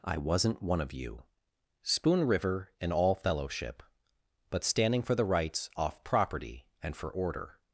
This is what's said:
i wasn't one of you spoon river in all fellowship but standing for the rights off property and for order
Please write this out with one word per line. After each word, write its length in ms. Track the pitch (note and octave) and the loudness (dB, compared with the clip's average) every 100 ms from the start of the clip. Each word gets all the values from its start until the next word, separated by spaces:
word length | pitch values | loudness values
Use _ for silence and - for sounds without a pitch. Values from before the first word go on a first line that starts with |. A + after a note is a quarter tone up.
i 140 | F#2 D#2+ | -4 -4
wasn't 460 | D2 F2+ A2 - | 0 2 2 0
one 180 | F2 F2 | 0 0
of 120 | C#2 | 0
you 300 | C2 A#1+ A1 - _ _ _ _ _ | -6 -8 -10 -18 _ _ _ _ _
spoon 440 | - - D#3 F3+ | -4 0 4 4
river 460 | C#3+ G2 F#2+ F#2 F#2 _ | 4 4 2 -2 -6 _
in 120 | F2 | 0
all 240 | E2+ F#2 | 4 4
fellowship 680 | F#2+ F#2 D2+ C#2 - A#1+ - - _ _ _ _ _ _ | 4 0 0 -2 -6 -8 -10 -20 _ _ _ _ _ _
but 140 | F2 | -2
standing 380 | - - A2+ B2 | 0 2 2 2
for 140 | A#2+ | 0
the 100 | A#2+ | 0
rights 440 | G2+ F2 D#2+ - - - | 2 2 2 -4 -8 -2
off 260 | D2+ - | -2 -4
property 640 | - A#2 G2 C#2+ A1+ A#1+ _ _ | 0 2 2 -2 -8 -12 _ _
and 140 | D#2+ - | -8 -6
for 140 | D#2+ | -6
order 500 | F#2 F2+ - - - _ | -2 -2 -4 -10 -16 _